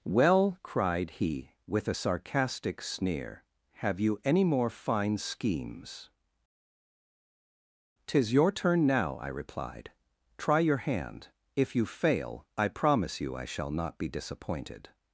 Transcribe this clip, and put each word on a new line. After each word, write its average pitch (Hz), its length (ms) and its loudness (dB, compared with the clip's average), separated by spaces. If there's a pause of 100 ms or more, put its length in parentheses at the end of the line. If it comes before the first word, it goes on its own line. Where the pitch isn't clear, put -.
"Well," 180 600 4
cried 90 480 0
he, 71 400 -2 (160)
with 104 200 -2
a 101 60 0
sarcastic 101 880 -2
sneer, 69 600 -4 (300)
"have 95 260 -4
you 107 240 2
any 175 200 4
more 131 260 2
fine 104 480 -2
schemes?" - 920 -6 (2000)
"'Tis 120 280 2
your 160 180 6
turn 175 340 2
now," 107 320 2
I 64 100 -8
replied. 67 640 -8 (460)
"Try 156 220 2
your 151 180 2
hand. 71 500 -4 (280)
If 135 200 0
you 113 100 2
fail, 69 600 -2 (120)
I 104 120 2
promise 139 500 2
you 65 160 -4
I 64 100 -8
shall 71 240 -6
not 78 280 -4
be 80 100 -4
disappointed." 67 840 -8 (240)